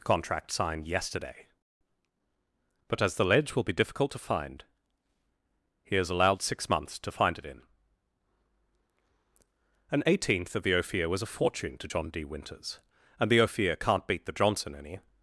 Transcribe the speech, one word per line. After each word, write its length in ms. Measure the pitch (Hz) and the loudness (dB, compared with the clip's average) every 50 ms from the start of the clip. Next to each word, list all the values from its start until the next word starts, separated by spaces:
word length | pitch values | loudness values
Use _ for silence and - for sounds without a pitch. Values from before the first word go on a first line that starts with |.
| _ | _
Contract 480 | - 104 82 - - 87 78 - - | 2 2 2 2 -4 -4 -4 -4 -6
signed 360 | - - 98 82 80 80 78 | -2 -2 -2 -2 -2 -4 -4
yesterday. 600 | 80 87 92 - - - 90 - 64 - - - _ _ _ _ _ _ _ _ _ _ _ _ _ _ _ _ _ _ _ _ _ _ _ _ _ _ _ _ | -2 -2 -2 -2 -2 -6 -6 -8 -8 -14 -18 -20 _ _ _ _ _ _ _ _ _ _ _ _ _ _ _ _ _ _ _ _ _ _ _ _ _ _ _ _
But 140 | _ 113 - | _ -2 0
as 140 | 107 95 - | 0 0 2
the 100 | - 104 | 2 4
ledge 300 | 90 101 139 151 - - | 4 4 4 4 2 -2
will 80 | 131 110 | -2 -2
be 100 | - 92 | -2 0
difficult 400 | - - - - - 139 - | 0 -2 -2 0 -2 -2 -2
to 80 | - 123 | -2 -10
find 460 | - - 113 82 73 67 65 - - _ _ _ _ _ _ _ _ _ _ _ _ _ _ _ _ _ _ _ _ _ _ _ | -4 -4 -2 -2 -2 -6 -12 -16 -20 _ _ _ _ _ _ _ _ _ _ _ _ _ _ _ _ _ _ _ _ _ _ _
he 140 | _ _ 101 | _ _ 0
is 140 | 95 90 85 | 0 0 0
allowed 320 | 92 87 92 95 98 98 | 2 4 6 4 4 2
six 260 | - - 117 - - - | -2 -6 -6 -6 -2 0
months 300 | 98 78 76 - - - | 0 0 0 -6 -14 -10
to 120 | - - | -10 -10
find 280 | - - 107 90 82 - | 0 2 2 2 2 -2
it 80 | - | -12
in. 160 | 73 67 60 - _ _ _ _ _ _ _ _ _ _ _ _ _ _ _ _ _ _ _ _ _ _ _ _ _ _ _ _ _ _ _ _ _ _ _ _ _ _ _ _ _ _ _ _ _ | -14 -16 -16 -20 _ _ _ _ _ _ _ _ _ _ _ _ _ _ _ _ _ _ _ _ _ _ _ _ _ _ _ _ _ _ _ _ _ _ _ _ _ _ _ _ _ _ _ _ _
An 140 | 151 147 - | -2 2 4
eighteenth 500 | 160 175 165 - - 113 87 87 - - | 4 2 2 4 2 2 0 0 -4 -4
of 80 | 90 85 | -2 2
the 100 | 95 90 | 4 4
Ophir 340 | 90 87 - - 92 82 | 4 2 0 -2 -2 0
was 140 | 82 87 95 | 0 0 -2
a 60 | 110 | -4
fortune 500 | - - - 131 - - - - 78 65 | -8 -4 0 0 0 0 -2 -8 -8 -8
to 100 | - - | -10 -12
John 240 | - - 87 80 80 | -4 -4 -4 -4 -4
D. 140 | - 85 76 | -6 -8 -8
Winters 560 | 71 78 73 73 - 82 - - - - - _ _ _ _ _ _ _ - | -8 -10 -10 -10 -12 -16 -12 -12 -14 -14 -14 _ _ _ _ _ _ _ -2
and 100 | 120 107 | 2 4
the 100 | 117 117 | 6 6
Ophir 360 | 113 104 - - 101 87 78 | 6 4 2 0 0 0 0
can't 320 | - - 120 104 92 - | 0 2 2 2 2 2
beat 180 | - 95 85 _ | -2 -4 -4 _
the 60 | - | -10
Johnson 440 | 80 - 101 104 104 - - - 71 | 0 2 2 2 2 0 -6 -8 -12
any..... 240 | 71 71 73 85 98 _ _ _ _ | -12 -12 -14 -14 -14 _ _ _ _